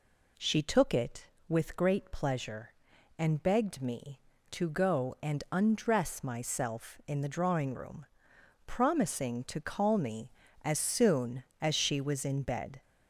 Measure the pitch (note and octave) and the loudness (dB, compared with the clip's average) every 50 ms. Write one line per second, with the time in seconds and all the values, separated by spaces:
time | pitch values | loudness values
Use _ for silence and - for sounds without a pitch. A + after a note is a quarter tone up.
0 | _ _ _ _ _ _ _ - - - - D#3 D3 - - B3+ C#4 - - B2+ | _ _ _ _ _ _ _ -6 -4 2 2 2 0 4 6 4 6 6 4 0
1 | A#2 - - - - - _ _ _ - E3 E3 D#3+ - - - F3 F#3 F#3+ G3+ | 0 -2 -8 -14 -20 -20 _ _ _ 0 0 0 0 -2 -2 0 2 2 2 2
2 | - - - - - C#3 C3 A#2+ - - G#2+ A2 A#2+ - _ _ _ _ - - | -2 -8 -6 -2 0 0 0 -2 -4 -8 -10 -12 -12 -16 _ _ _ _ -20 -20
3 | _ _ - - E3 D#3+ D#3 D3 - F#3 G3 A#3 A3+ F#3+ - - C3+ B2 A#2+ A2+ | _ _ -6 -2 0 0 0 2 2 2 4 4 2 0 -4 -4 -4 -4 -4 -6
4 | - D3 C3+ _ _ - _ _ _ _ - - F3 E3 D3+ - F#3 F#3+ E3+ C3+ | -10 -14 -18 _ _ -20 _ _ _ _ -4 -4 -4 -2 0 0 2 2 2 2
5 | B2+ B2+ - _ - D3+ D3 C#3 - - - F#3 G#3 A3 A3 - - A#3 A3+ G#3 | 0 -2 -6 _ -4 -4 -4 -4 -4 -2 0 2 4 4 2 2 2 2 2 2
6 | E3 - - - - C3+ A#2+ A#2 A#2+ - - - C3+ A#2 A2+ A#2 - - - - | 2 0 -6 -6 -6 -6 -6 -6 -6 -6 -2 -2 -2 -2 -4 -8 -12 -16 -20 -18
7 | - - C#3+ C#3+ C#3 C#3+ C#3+ E3 F3 F#3 F3+ D#3+ C#3+ C3+ B2 - - - - - | -8 -6 -4 -2 -2 -4 -2 0 0 2 2 2 0 -2 -4 -6 -10 -12 -14 -16
8 | C#3 _ _ _ _ _ - - - - _ _ _ - - - B3 C#4+ F4 D#4+ | -16 _ _ _ _ _ -20 -20 -20 -20 _ _ _ -10 0 2 2 2 4 2
9 | G3+ - - - C#3 A#2+ A#2+ A#2+ C3 - - D3+ - - - - G3+ G#3 A3 G#3 | 0 0 0 -4 -4 -2 -2 -4 -6 -6 -8 -6 -6 -6 -2 0 2 4 4 2
10 | C#3+ A2+ G#2+ A3 - - - - - - _ - - D3 D#3 - - - - - | 2 0 -4 -6 -10 -12 -16 -20 -20 -20 _ -8 -2 -2 0 0 0 -2 4 6
11 | A#3+ G#3+ D#3+ C3 B2 A#2+ B2 C3 - _ _ _ D3+ D#3 D3 - - - D3+ C#3 | 6 6 6 4 0 -4 -6 -10 -12 _ _ _ -2 0 2 2 2 2 0 0
12 | C3+ C#3+ D3 C3+ - C#3 C3+ C#3 C3 - B2 G#2+ C2 - C#3 C3+ _ _ _ _ | 0 -2 -2 -2 -2 -2 -2 -2 -2 -2 -4 -4 -6 -8 -12 -16 _ _ _ _
13 | _ | _